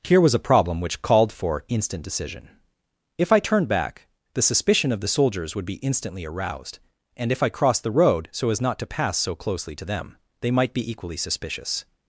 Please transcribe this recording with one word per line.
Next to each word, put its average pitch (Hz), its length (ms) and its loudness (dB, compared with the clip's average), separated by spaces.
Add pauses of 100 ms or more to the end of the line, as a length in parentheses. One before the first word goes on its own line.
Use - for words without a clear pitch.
Here 180 180 6
was 151 120 6
a 120 60 2
problem 87 420 4
which 87 200 -4
called 110 300 4
for 80 360 -4
instant 101 360 -4
decision. - 460 -8 (680)
If 170 140 0
I 220 80 6
turned 202 280 0
back, 90 400 -2 (260)
the 127 80 -2
suspicion 143 500 2
of 101 100 -2
the 104 60 -4
soldiers 101 480 0
would 92 120 -4
be 98 100 -4
instantly 98 500 -4
aroused, 82 540 -8 (360)
and 120 160 -2
if 131 120 0
I 120 60 0
crossed - 340 0
the 110 80 -4
road 113 400 2
so 120 180 -2
as 107 120 0
not 123 180 -2
to 110 60 -6
pass 120 320 -4
so 87 180 -4
closely 85 400 -6
to 80 100 -12
them, 98 320 -8 (220)
they 123 120 -2
might 127 220 2
be 113 160 -4
equally 87 280 -8
suspicious. - 680 -8 (240)